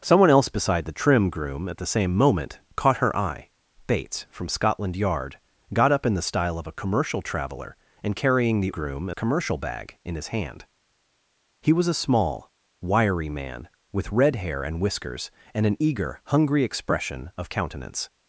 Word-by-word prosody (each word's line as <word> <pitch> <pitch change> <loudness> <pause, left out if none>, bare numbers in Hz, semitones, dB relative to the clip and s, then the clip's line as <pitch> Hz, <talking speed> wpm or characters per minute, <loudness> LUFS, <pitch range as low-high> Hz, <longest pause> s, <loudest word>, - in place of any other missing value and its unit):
Someone 180 -1 +8
else 135 -2 +7
beside 95 -6 0
the 80 - -7
trim 110 - +4
groom 75 +2 -6
at 90 - -8
the - - -7
same 95 -5 +1
moment 100 - +3 0.2
caught - - +4
her - - +1
eye, - - -3 0.4
Bates, - - -2
from - - -9
Scotland 105 -4 0
Yard, 85 -9 -2 0.4
got 140 - +6
up 140 -3 +2
in 110 - +2
the 85 - -2
style 85 -1 -1
of 85 - -8
a - - -9
commercial - - -1
traveler, 70 -1 -6 0.2
and 105 -1 -2
carrying 120 -5 +3
the 95 0 -1
groom 75 +1 -6
"commercial 125 - -1
bag" - - -8
in 85 - -6
his 75 - -7
hand. 100 - -6 0.9
He 155 - +5
was 175 +1 +2
a 165 - +1
small, 110 - +1 0.3
wiry 95 -4 +2
man, 65 -4 -8 0.2
with - - -4
red 135 +4 +5
hair 80 -9 -4
and 80 +4 -5
whiskers, 65 -11 -3 0.2
and 110 0 +1
an 105 - +1
eager, 155 -2 -1
hungry 145 -1 +3
expression 65 - -2
of - - -7
countenance. - - -5
100 Hz, 175 wpm, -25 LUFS, 80-125 Hz, 0.9 s, Someone